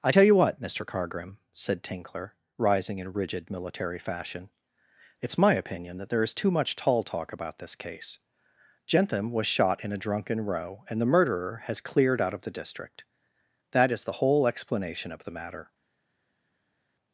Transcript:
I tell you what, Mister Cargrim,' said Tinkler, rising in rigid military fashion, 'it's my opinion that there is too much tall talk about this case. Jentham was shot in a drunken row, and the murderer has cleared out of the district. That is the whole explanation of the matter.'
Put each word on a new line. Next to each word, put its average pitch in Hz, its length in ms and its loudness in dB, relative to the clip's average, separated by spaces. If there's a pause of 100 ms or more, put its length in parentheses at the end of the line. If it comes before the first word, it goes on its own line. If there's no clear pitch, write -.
I 135 80 4
tell 180 140 8
you 208 140 8
what, 147 240 4
Mister - 240 -4
Cargrim,' 90 540 -6 (140)
said - 300 -2
Tinkler, 90 520 -10 (220)
rising 101 420 2
in 92 140 -8
rigid 92 380 -4
military 90 480 -6
fashion, 87 500 -8 (720)
'it's - 160 -4
my 185 180 6
opinion 87 420 -6
that 95 120 -10
there 113 140 2
is 110 100 0
too 196 200 2
much 156 240 0
tall 120 260 2
talk 82 300 -6
about 82 260 -8
this - 160 -10
case. - 440 -10 (680)
Jentham 120 460 2
was 110 120 0
shot 92 380 2
in 104 80 -6
a 101 60 -2
drunken 104 420 -4
row, 95 500 -6
and 110 120 -2
the 120 120 4
murderer 113 520 2
has - 160 -4
cleared 131 400 2
out 92 120 0
of 101 100 -10
the 95 140 -8
district. - 460 -8 (720)
That 127 180 6
is 113 140 -2
the 95 140 -6
whole 139 280 4
explanation 92 640 -4
of 82 140 -14
the 85 100 -10
matter.' 85 340 -12 (1400)